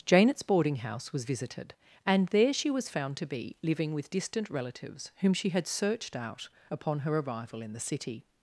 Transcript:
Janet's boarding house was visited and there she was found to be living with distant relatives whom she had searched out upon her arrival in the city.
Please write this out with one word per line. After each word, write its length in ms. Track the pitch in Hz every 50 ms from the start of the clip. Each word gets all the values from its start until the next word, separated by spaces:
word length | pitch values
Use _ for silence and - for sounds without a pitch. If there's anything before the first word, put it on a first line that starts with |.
| -
Janet's 380 | - 180 180 208 247 285 -
boarding 360 | - - 202 175 151 151 147
house 360 | 117 110 110 107 127 - - -
was 120 | 139 117
visited 480 | 113 135 113 127 - - - - - - _ _ _ - _ _
and 220 | 190 190 190 185
there 260 | 175 - 208 226 269 277
she 180 | - - 302
was 180 | 269 269 226 -
found 260 | - 156 139 135 139
to 100 | - 170
be 280 | 143 147 120 - - - _
living 320 | - 160 160 156 160 151 156
with 160 | 147 139 -
distant 400 | - 190 - - - 226 214 -
relatives 640 | - 143 123 123 - - - - - - - - _
whom 160 | - - 196 185
she 160 | - - 196
had 180 | 160 190 160
searched 480 | - - - 208 202 220 240 - - -
out 340 | 127 120 113 104 - - - _ _ _ _
upon 300 | 160 - - 160 151 147
her 180 | 131 156 151 156
arrival 420 | 143 135 120 113 117 113 - 113
in 120 | 113 110
the 80 | 107 117
city. 440 | - - 156 139 - 135 113 117 _ _ _ _